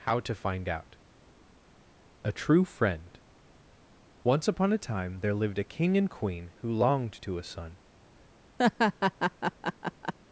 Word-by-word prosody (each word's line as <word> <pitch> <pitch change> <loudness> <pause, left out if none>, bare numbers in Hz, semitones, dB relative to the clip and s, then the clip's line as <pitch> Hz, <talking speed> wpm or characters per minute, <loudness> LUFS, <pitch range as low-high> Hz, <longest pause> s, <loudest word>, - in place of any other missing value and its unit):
How 115 +1 +3
To 115 - -3
Find 95 -2 -4
Out 80 -2 -5 1.3
A - - 0
True 170 +5 +5
Friend 85 - -2 1.0
Once 140 - +4
upon 195 -1 +3
a 220 - +4
time 95 - -5
there 105 +2 0
lived 105 -1 -1
a 100 0 -3
king 180 +4 +3
and 195 -1 +3
queen 85 - -6
who 115 -1 -3
longed 125 0 +2
to 90 -3 -5
a - - -11
son. 85 0 -11
105 Hz, 130 wpm, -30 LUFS, 90-140 Hz, 1.3 s, True